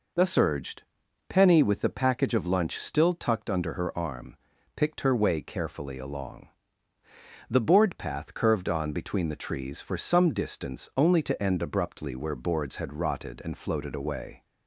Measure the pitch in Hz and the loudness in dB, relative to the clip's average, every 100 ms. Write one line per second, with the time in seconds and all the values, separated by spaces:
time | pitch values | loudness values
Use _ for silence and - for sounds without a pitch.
0 | _ - 185 - 90 73 - - _ _ | _ 0 2 4 4 2 -4 -14 _ _
1 | _ _ _ 185 190 165 113 104 110 - | _ _ _ 4 8 8 6 2 0 2
2 | 131 123 120 110 82 92 82 - - - | 0 2 0 0 2 0 0 -4 -2 2
3 | 170 170 - 113 - 92 85 92 87 - | 2 2 -2 -2 0 -2 -2 -2 -4 -2
4 | 82 62 58 - _ _ _ - 151 - | -4 -6 -14 -18 _ _ _ -2 -2 0
5 | 135 120 101 80 - 92 80 - 71 65 | 0 4 2 2 -4 -6 -6 -6 -8 -8
6 | 67 71 64 57 - _ _ _ _ _ | -6 -6 -8 -12 -20 _ _ _ _ _
7 | _ - - - - 117 107 190 110 - | _ -20 -20 -20 0 0 6 6 4 0
8 | 80 69 - - 110 107 90 82 78 76 | -6 -6 -8 0 2 2 0 -2 0 -4
9 | - 98 82 73 - 71 65 71 - 92 | -2 -2 -2 -4 -6 -6 -6 -8 -6 -6
10 | - 175 180 101 76 - 73 64 - - | 0 2 2 0 -4 -6 -8 -8 -6 0
11 | 160 180 - - 98 90 82 98 87 - | 4 4 0 -2 0 0 0 -2 -2 -6
12 | 73 64 76 67 85 80 73 - 78 76 | -8 -4 -4 -4 -2 -2 -2 -6 -8 -2
13 | 80 71 65 58 85 80 - 78 71 69 | -2 -2 -8 -8 -8 -6 -4 -4 -4 -4
14 | 71 67 55 - _ _ | -4 -4 -8 -14 _ _